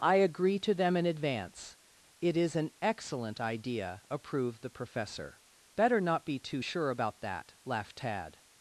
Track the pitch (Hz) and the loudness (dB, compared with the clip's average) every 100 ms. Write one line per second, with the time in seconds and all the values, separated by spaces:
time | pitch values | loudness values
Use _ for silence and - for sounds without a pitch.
0 | 151 190 190 151 185 196 214 180 180 180 | 6 6 4 4 2 2 0 2 4 4
1 | 170 156 147 120 92 - - - - - | 2 2 0 -2 -4 -10 -16 -18 -20 -20
2 | - - 175 160 170 165 156 - 202 226 | -20 -2 2 4 2 2 -2 0 -2 -2
3 | - 135 113 107 113 113 120 117 92 92 | -6 -6 -4 -4 -4 -2 -4 -4 -4 -8
4 | - 143 - 143 123 113 127 - 123 127 | -8 -8 -4 -2 -2 -4 -12 -10 -8 -6
5 | 104 - 71 - - - _ - 233 233 | -6 -8 -12 -14 -20 -20 _ 2 4 4
6 | 175 165 - 135 - 139 - 180 147 123 | 2 0 0 -6 -4 -4 -4 -2 0 0
7 | 110 - 107 90 - - 131 117 98 - | -2 -2 -6 -6 -10 -16 -6 -6 -6 -8
8 | 123 101 80 - - _ | -6 -4 -8 -14 -20 _